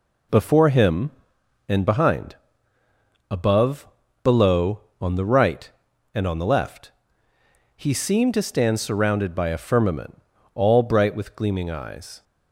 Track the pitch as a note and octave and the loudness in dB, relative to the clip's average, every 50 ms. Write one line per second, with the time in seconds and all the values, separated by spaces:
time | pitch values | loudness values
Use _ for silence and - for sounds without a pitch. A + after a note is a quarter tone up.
0 | _ _ _ _ _ _ - A2 - - D3 D#3 D#3+ D3+ C3 C3 G#2+ F2+ D#2+ F2 | _ _ _ _ _ _ 0 0 2 4 4 4 4 4 4 4 4 4 2 -2
1 | B2 D3+ _ _ _ _ _ _ _ _ _ _ _ - G2+ G2 F#2+ G#2+ G#2+ B2 | -4 -6 _ _ _ _ _ _ _ _ _ _ _ -2 -2 0 0 0 0 2
2 | E3 C#3 E2+ B1 G1+ - - _ _ _ _ _ _ _ _ _ _ _ _ _ | 0 0 0 -2 -8 -14 -20 _ _ _ _ _ _ _ _ _ _ _ _ _
3 | _ _ _ _ _ _ G#2 F2+ - G#2+ G2 G#2 A#2+ C3 C#3+ - - - _ _ | _ _ _ _ _ _ -10 -2 0 2 4 4 2 0 -2 -10 -16 -20 _ _
4 | _ _ _ _ _ B2+ B2 A#2 G#2 F#2+ F2+ F2 F2 F#2+ G#2 - _ _ _ _ | _ _ _ _ _ 2 4 4 4 4 4 2 0 -2 -4 -6 _ _ _ _
5 | F#2+ F2+ F2+ F#2 F#2+ G2+ B2 C3+ A#2+ F2+ - - - - _ _ _ _ _ _ | -6 -4 -2 -2 -2 2 2 2 2 2 -2 -6 -16 -20 _ _ _ _ _ _
6 | _ _ _ A2 F#2+ F2+ E2 D#2+ E2+ G2+ C#3 A#2+ - - - - - - _ _ | _ _ _ -4 -4 -4 -4 -4 -2 -2 -2 -2 -2 -6 -12 -20 -20 -20 _ _
7 | _ _ _ _ _ _ _ _ _ _ _ _ _ _ _ _ - D3 C3 - | _ _ _ _ _ _ _ _ _ _ _ _ _ _ _ _ -6 -4 -4 -4
8 | - - G3 A3 A#3+ B3+ A3+ A3 F#3+ - - C#3+ A#2+ A2+ A2 A2 - - A2 G2+ | -4 -2 0 0 0 0 -2 -4 -6 -4 -2 0 0 0 0 -2 -4 -4 -2 0
9 | G#2+ G#2 G#2 G#2 G2+ F#2 E2 F#2 F2 E2 E2 D#2+ - - B2 A#2+ A2+ G2 D#2+ C2+ | 0 0 0 -2 -4 -4 -4 -4 -4 -4 -4 -6 -4 0 0 2 2 0 -2 -4
10 | A1+ - - _ _ _ _ _ _ _ _ - G2 G#2 A#2 B2 A#2+ A2 A#2 G#2+ | -10 -14 -20 _ _ _ _ _ _ _ _ -2 2 4 4 2 2 2 2 2
11 | G#2 G#2 - G#2+ G2 - _ - A2 G#2 G2 F#2 F2+ E2+ E2 D2 B1+ A1 G1+ - | 2 2 -2 -6 -10 -12 _ -6 -4 -4 -4 -4 -6 -6 -8 -10 -10 -12 -14 -16
12 | - - - - _ _ _ _ _ _ | -18 -20 -20 -20 _ _ _ _ _ _